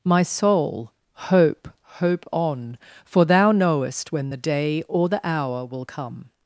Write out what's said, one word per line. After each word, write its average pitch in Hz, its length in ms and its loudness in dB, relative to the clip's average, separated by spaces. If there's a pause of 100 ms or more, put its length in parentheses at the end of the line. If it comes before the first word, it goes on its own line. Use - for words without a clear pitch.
My 180 200 4
soul, 160 680 -2 (220)
hope, - 540 2 (160)
hope 175 480 -4
on, 127 480 -6 (260)
for 180 180 4
thou 185 280 6
knowest 160 600 0
when 139 200 -4
the 131 80 -8
day 151 500 -2
or 175 220 0
the - 160 -2
hour 131 400 -4
will 127 180 -10
come. 123 480 -12 (160)